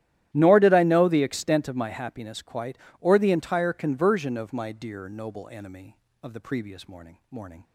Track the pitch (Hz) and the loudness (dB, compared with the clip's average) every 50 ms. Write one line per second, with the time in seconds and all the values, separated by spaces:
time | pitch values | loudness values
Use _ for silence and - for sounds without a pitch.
0 | _ _ _ _ _ _ - 147 160 170 202 208 202 196 185 180 170 165 165 170 | _ _ _ _ _ _ 0 4 6 8 8 8 8 6 6 6 6 4 4 4
1 | 180 180 165 151 139 127 - - - - 156 151 143 143 127 127 117 107 104 - | 4 4 2 0 0 -2 -4 -8 -2 0 0 0 -2 -4 -6 -6 -6 -8 -8 -12
2 | 127 113 _ 127 113 107 110 - - _ - 120 117 127 131 _ - - _ _ | -12 -12 _ -12 -14 -14 -14 -16 -18 _ -10 -10 -10 -10 -14 _ -20 -20 _ _
3 | - 175 196 208 208 196 185 160 - - 185 175 175 175 170 - - 156 135 127 | 2 4 4 4 4 2 2 0 -2 -2 -2 -2 -2 -2 -4 -4 -4 -4 -2 0
4 | 165 196 220 190 143 135 120 117 110 101 - 123 113 110 110 110 117 110 104 98 | 2 0 0 0 -4 -6 -6 -8 -8 -8 -8 -8 -8 -8 -10 -12 -12 -12 -10 -12
5 | 95 95 104 110 110 110 101 104 92 - - 107 101 92 92 92 95 101 _ _ | -12 -12 -12 -12 -12 -12 -12 -14 -16 -14 -16 -16 -16 -16 -18 -18 -20 -20 _ _
6 | _ _ _ _ - 127 110 113 _ - 143 120 107 101 98 90 - - 95 85 | _ _ _ _ -20 -16 -16 -16 _ -8 -8 -8 -8 -10 -16 -20 -20 -20 -20 -20
7 | 82 82 85 _ _ _ 135 117 101 92 85 87 - _ | -20 -20 -20 _ _ _ -16 -16 -16 -16 -18 -20 -20 _